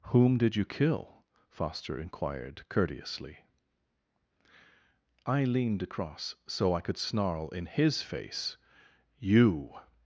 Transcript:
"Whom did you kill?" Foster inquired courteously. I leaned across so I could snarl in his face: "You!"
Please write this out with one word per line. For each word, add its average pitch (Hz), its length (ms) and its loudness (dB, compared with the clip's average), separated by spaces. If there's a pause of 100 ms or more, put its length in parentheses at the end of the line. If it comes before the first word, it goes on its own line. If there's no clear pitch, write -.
"Whom 123 320 4
did 113 180 2
you 104 100 2
kill?" - 580 -4 (260)
Foster - 500 -6
inquired 71 680 -8
courteously. 73 720 -4 (1900)
I 139 180 2
leaned 120 400 2
across - 520 -6 (120)
so 92 260 2
I 85 80 0
could - 160 -4
snarl 87 520 -2
in 87 180 -8
his 151 340 2
face: - 560 -8 (600)
"You!" 95 560 6 (320)